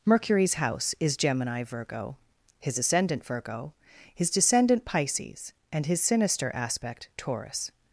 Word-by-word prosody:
Mercury's 210 -4 +4
house 155 - -1
is 155 -4 +1
Gemini 125 -4 -1
Virgo, 115 +2 -10 0.4
his 135 -5 -3
ascendant 165 +2 +2
Virgo, 120 +3 -8 0.4
his 175 -1 0
descendant 245 +5 +5
Pisces, 145 - -3 0.2
and 155 -1 -3
his 175 +1 0
sinister 205 - +2
aspect 120 0 -5
Taurus. - - -6
150 Hz, 120 wpm, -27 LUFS, 120-185 Hz, 0.4 s, descendant